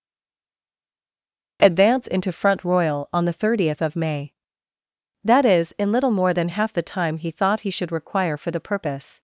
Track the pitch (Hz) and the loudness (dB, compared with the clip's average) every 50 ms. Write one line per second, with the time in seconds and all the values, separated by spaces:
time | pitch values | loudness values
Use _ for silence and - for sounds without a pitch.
0 | _ _ _ _ _ _ _ _ _ _ _ _ _ _ _ _ _ _ _ _ | _ _ _ _ _ _ _ _ _ _ _ _ _ _ _ _ _ _ _ _
1 | _ _ _ _ _ _ _ _ _ _ _ _ - 196 170 175 196 220 247 262 | _ _ _ _ _ _ _ _ _ _ _ _ 4 4 6 4 2 2 2 0
2 | - - - 185 - 190 165 - - 196 196 - - 175 180 180 170 156 147 143 | -4 -4 -4 -4 -4 -4 -6 0 0 0 0 0 -2 -2 0 2 2 0 -2 -4
3 | 143 _ - 175 175 175 165 _ - 214 233 214 175 156 151 - 165 156 - 165 | -6 _ -2 -2 0 -2 -2 _ -2 -2 0 0 0 0 0 -2 -4 -4 -2 -2
4 | 165 160 151 143 143 143 _ _ _ _ _ _ _ _ _ _ _ _ _ _ | -4 -2 -4 -6 -8 -10 _ _ _ _ _ _ _ _ _ _ _ _ _ _
5 | _ _ _ _ - 208 240 277 269 233 190 170 170 - - - 202 202 214 247 | _ _ _ _ 2 4 4 4 6 6 4 4 2 -2 -4 -2 -2 0 2 2
6 | 277 254 214 190 185 185 170 175 170 175 - 208 214 220 _ 175 165 - - 190 | 2 2 2 2 2 2 2 0 -2 -2 -2 -2 -4 -2 _ -6 -6 -4 -4 -4
7 | 175 160 160 156 160 165 - - 202 190 208 220 - 202 - - 185 165 170 156 | -2 -2 -4 -4 -6 -8 -2 0 0 0 0 0 -2 -4 -4 -4 -4 -4 -4 -6
8 | _ - - 196 185 170 151 147 - 170 160 165 _ - 202 196 - 147 139 139 | _ -4 -2 -2 0 0 -2 -4 -6 -6 -6 -6 _ -4 -6 -4 -4 -4 -6 -6
9 | - - - - | -10 -14 -16 -18